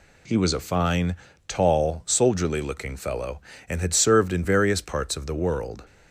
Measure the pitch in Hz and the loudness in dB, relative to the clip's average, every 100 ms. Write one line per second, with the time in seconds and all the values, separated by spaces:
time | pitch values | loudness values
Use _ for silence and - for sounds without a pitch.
0 | _ _ - 113 90 73 - 90 85 87 | _ _ -2 2 2 0 -2 0 2 2
1 | 87 90 - _ - - 92 78 78 82 | 0 -4 -12 _ -10 2 4 4 0 -4
2 | - - 123 95 85 76 73 67 67 67 | -4 2 2 2 -2 -2 -4 -8 -10 -10
3 | 69 62 64 65 - - - 85 90 - | -8 -6 -8 -10 -16 -20 -8 -4 0 2
4 | - 110 95 90 82 98 101 98 - 73 | 6 6 4 -2 2 2 2 0 -4 -6
5 | 67 78 69 76 90 73 58 57 - - | -4 -6 -6 -2 -2 -2 -6 -12 -18 -20
6 | _ | _